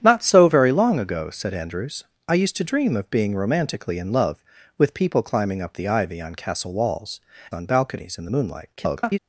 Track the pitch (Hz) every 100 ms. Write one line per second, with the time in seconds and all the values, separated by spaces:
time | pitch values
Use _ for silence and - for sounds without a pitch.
0 | 220 233 - 190 175 156 127 147 240 165
1 | 92 82 80 - 101 90 82 87 123 -
2 | - _ - 175 196 - 175 294 269 113
3 | - 117 104 101 101 160 147 104 - 87
4 | 90 123 90 73 _ - - - 147 -
5 | 185 127 - 117 101 95 87 - 95 110
6 | 90 85 82 82 - 87 90 95 117 82
7 | - - _ - - 85 87 127 131 -
8 | 87 - 85 131 104 71 - - - 143
9 | 233 202